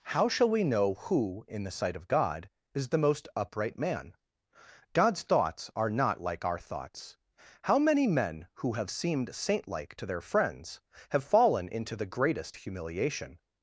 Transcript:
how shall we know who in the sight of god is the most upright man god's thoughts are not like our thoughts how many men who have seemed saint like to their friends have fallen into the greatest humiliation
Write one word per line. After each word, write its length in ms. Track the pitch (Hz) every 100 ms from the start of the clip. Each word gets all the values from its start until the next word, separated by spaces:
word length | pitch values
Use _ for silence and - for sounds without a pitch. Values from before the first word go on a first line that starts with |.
| -
how 120 | 151 233
shall 220 | - 233
we 140 | 220
know 320 | 175 110 101
who 500 | 98 - 170 104 95 -
in 160 | 107
the 60 | 95
sight 260 | - 95
of 120 | 87 90
god 420 | 147 107 76 90 _ _
is 160 | 139 131
the 80 | 160
most 320 | 147 147 -
upright 420 | - 101 107 107 -
man 380 | 165 113 69 - _ _ _ - - - _
god's 280 | - 214 185
thoughts 480 | - 156 82 - -
are 160 | - 110
not 280 | 110 127 92
like 240 | 87 85
our 140 | 90 87
thoughts 600 | - 80 67 - - - _ _ - -
how 160 | - 247
many 300 | 302 294 262
men 400 | 147 95 78 87 -
who 80 | 127
have 160 | 110 98
seemed 460 | - 170 147 120
saint 320 | - - 202 -
like 260 | 82 76 -
to 100 | 92
their 140 | 87
friends 600 | - 208 135 64 - - _ - -
have 120 | 143
fallen 440 | 131 214 240 110 90
into 280 | 113 110
the 140 | 107 101
greatest 480 | 123 139 113 78
humiliation 840 | - - 92 82 85 139 - 69 82 _ _